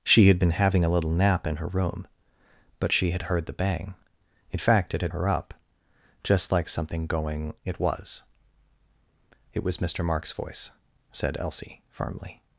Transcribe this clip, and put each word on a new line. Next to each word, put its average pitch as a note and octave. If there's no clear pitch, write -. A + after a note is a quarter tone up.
She G#2
had F#2+
been F2
having F#2
a E2
little E2
nap F#2
in D#2
her E2
room, F#2
but -
she F2+
had F2
heard E2+
the -
bang. F#2
In E2
fact, G#2
it E2
had D#2+
her E2
up, -
just -
like F2
something E2
going D#2
it -
was. -
"It F#2+
was F#2+
Mister -
Mark's E2
voice," -
said -
Elsie -
firmly. -